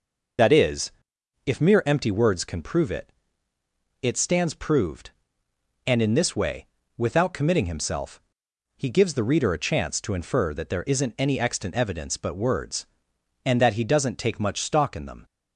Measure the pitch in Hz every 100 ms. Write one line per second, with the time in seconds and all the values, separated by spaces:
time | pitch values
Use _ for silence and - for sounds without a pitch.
0 | _ _ _ - 113 151 85 71 - _
1 | _ _ _ _ - 120 160 208 143 147
2 | 117 98 117 90 - 90 - 170 131 76
3 | - _ _ _ _ _ _ _ _ _
4 | 123 - - 175 170 - - 147 87 65
5 | - _ _ _ _ _ _ _ - 120
6 | 110 123 170 110 85 65 _ _ _ -
7 | 117 165 180 - 147 180 90 80 - 78
8 | 67 - _ _ _ _ _ _ 135 131
9 | 196 131 107 156 117 80 - 151 78 -
10 | - 92 78 135 85 76 78 95 107 135
11 | 135 - 139 131 120 - 95 117 113 82
12 | 71 - 95 82 123 92 60 - - _
13 | _ _ _ _ 135 123 120 107 110 147
14 | 139 92 117 - 101 - - 156 139 -
15 | 71 60 - _ _